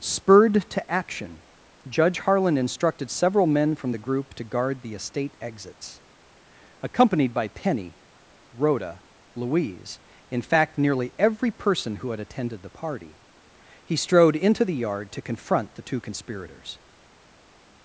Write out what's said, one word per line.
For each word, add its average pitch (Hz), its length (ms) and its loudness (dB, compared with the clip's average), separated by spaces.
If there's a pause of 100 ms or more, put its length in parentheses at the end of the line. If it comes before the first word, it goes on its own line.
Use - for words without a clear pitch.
Spurred 208 680 6
to - 200 -6
action, 87 520 -6 (440)
Judge 160 340 2
Harlan 190 360 4
instructed 131 540 -2
several 190 340 2
men 151 300 2
from 127 160 -4
the 117 80 -2
group 135 380 -4
to 117 100 -10
guard 127 360 -4
the 117 120 -10
estate 139 480 -8
exits. 104 580 -14 (800)
Accompanied 139 520 2
by 113 160 -2
Penny, 107 500 -4 (540)
Rhoda, 117 480 -2 (340)
Louise, 120 640 -4 (320)
in 123 100 -2
fact, 156 360 2
nearly 139 420 0
every 220 320 2
person 120 460 -2
who 123 140 -8
had 110 80 -6
attended 113 440 -8
the 95 60 -14
party, 101 500 -10 (640)
he 165 140 -2
strode 165 400 6
into 202 260 2
the 185 120 0
yard 104 360 -4
to - 100 -10
confront 117 540 -2
the - 60 -14
two - 180 -6
conspirators. 92 800 -12 (1040)